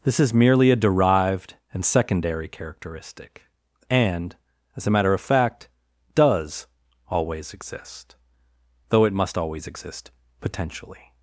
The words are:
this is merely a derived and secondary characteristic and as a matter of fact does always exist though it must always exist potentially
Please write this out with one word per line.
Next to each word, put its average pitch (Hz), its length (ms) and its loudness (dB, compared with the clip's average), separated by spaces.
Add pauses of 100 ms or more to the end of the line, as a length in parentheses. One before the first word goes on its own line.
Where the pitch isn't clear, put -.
this 131 160 0
is 127 140 2
merely 127 380 6
a 123 40 4
derived 95 800 2 (180)
and 90 120 -6
secondary 82 640 0
characteristic - 960 -16 (440)
and 92 480 -2 (400)
as - 120 -8
a 107 40 0
matter 98 220 2
of 95 80 -2
fact 127 480 -2 (460)
does 95 500 2 (420)
always 80 460 -6
exist - 640 -18 (760)
though 110 140 6
it 104 80 0
must 95 240 -2
always 78 300 -6
exist - 460 -16 (280)
potentially - 800 -10